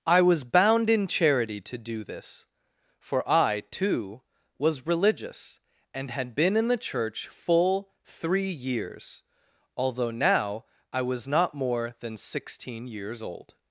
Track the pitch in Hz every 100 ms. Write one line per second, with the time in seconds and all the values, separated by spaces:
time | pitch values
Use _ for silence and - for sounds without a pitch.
0 | - 180 180 165 123 180 208 226 226 220
1 | 190 - 160 135 113 104 - 120 113 113
2 | 104 90 - - - _ _ _ _ _
3 | - 131 127 160 131 104 - - 202 147
4 | 98 117 _ _ _ _ 151 143 135 170
5 | 202 147 107 - - - _ _ _ 135
6 | 135 117 123 117 175 214 233 247 - 131
7 | 113 - - - - 170 180 190 196 _
8 | - - 160 190 190 156 127 120 92 -
9 | - - _ _ _ _ _ - 131 123
10 | 120 113 156 185 104 107 _ _ _ 131
11 | 127 127 127 147 180 147 131 120 117 117
12 | 117 110 - 143 - - - 113 123 107
13 | 98 117 107 85 - _ _